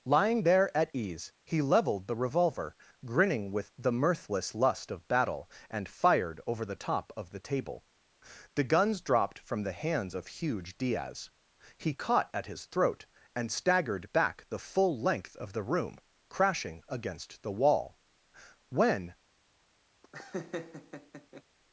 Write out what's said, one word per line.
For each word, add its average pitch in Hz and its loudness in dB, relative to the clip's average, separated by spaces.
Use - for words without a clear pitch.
Lying 202 4
there 185 4
at 156 2
ease, 98 -4
he 160 0
leveled 135 2
the 120 -2
revolver, 123 0
grinning 123 0
with 101 -4
the 123 2
mirthless 120 -2
lust 113 0
of 85 -10
battle, 98 0
and 104 -6
fired 104 2
over 113 -2
the 98 -6
top - -4
of 92 -8
the 98 -10
table. 95 -6
The 143 2
guns 180 2
dropped 113 2
from 104 -4
the 95 -2
hands 123 -4
of 90 -6
huge 101 -6
Diaz. 85 -4
He 147 -2
caught - 0
at 104 -4
his 87 -10
throat - 0
and 117 -2
staggered 123 0
back 151 0
the 104 -6
full 175 0
length 113 -2
of 101 -10
the 107 -4
room, 127 -2
crashing 170 0
against 104 -8
the 110 -4
wall. 110 2
When 123 0